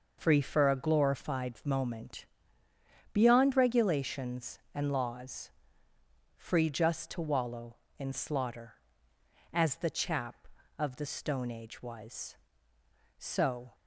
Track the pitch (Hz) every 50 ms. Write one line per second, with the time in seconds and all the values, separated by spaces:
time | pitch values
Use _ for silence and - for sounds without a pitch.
0 | _ _ _ _ - 165 151 143 139 - - 156 143 139 139 131 - 156 156 151
1 | 143 139 139 - - - 139 131 127 127 120 - - 143 135 135 131 123 117 113
2 | 113 123 - - - _ _ _ _ _ _ _ _ _ _ _ _ _ - -
3 | _ - _ 202 220 233 240 254 269 277 254 262 254 247 233 247 226 202 160 139
4 | 135 - - - 131 123 123 127 - - - - _ _ - 147 147 143 139 135
5 | 127 120 120 127 127 135 - - - - _ _ _ _ _ _ _ _ _ _
6 | _ _ _ _ _ _ _ _ - - 190 170 160 156 139 - 165 165 160 -
7 | - - - - 160 151 147 131 123 120 120 117 120 117 - _ _ _ _ -
8 | 139 135 135 - - - 151 135 127 120 117 120 117 113 - _ _ _ _ _
9 | _ _ _ _ _ _ _ _ _ _ - 170 165 151 - - - 160 - -
10 | - - 165 135 120 120 - _ - - - - _ _ _ - 151 143 127 -
11 | 147 - - - - - 139 131 123 120 117 113 113 113 - - - 120 117 113
12 | 107 117 - - - - - _ _ _ _ _ _ _ _ _ _ _ _ _
13 | _ _ _ _ - - - - 165 135 123 123 123 123 _ _ _